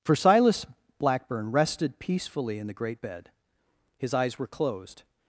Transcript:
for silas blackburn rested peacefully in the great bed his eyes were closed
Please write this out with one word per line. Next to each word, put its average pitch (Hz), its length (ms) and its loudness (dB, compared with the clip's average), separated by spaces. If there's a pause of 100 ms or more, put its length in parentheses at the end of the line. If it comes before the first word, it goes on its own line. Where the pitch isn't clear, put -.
for 156 120 4
silas 220 500 4 (320)
blackburn 127 540 -2
rested 147 480 0
peacefully 139 580 -6
in 104 80 -8
the 104 80 -8
great 117 300 -8
bed 87 300 -12 (680)
his 127 160 -4
eyes 127 240 -2
were 131 100 -8
closed 104 560 -8 (240)